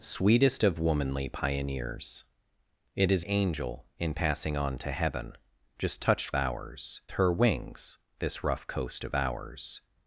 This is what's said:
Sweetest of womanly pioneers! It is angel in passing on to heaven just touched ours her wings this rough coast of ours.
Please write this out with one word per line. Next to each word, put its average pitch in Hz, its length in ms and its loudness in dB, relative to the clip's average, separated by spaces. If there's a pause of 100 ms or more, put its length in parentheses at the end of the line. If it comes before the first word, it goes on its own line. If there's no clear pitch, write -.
Sweetest 117 600 4
of 87 160 4
womanly 69 500 2
pioneers! 69 920 -2 (720)
It 98 160 4
is 90 140 2
angel 80 600 0 (140)
in 80 160 0
passing 76 420 0
on 69 220 -2
to 69 120 -6
heaven 69 440 -2 (440)
just - 220 -2
touched - 340 2
ours 58 680 -4 (100)
her 92 180 4
wings 87 680 0 (220)
this - 220 -2
rough 69 260 -2
coast - 360 -4
of - 100 -6
ours. 57 680 -4 (240)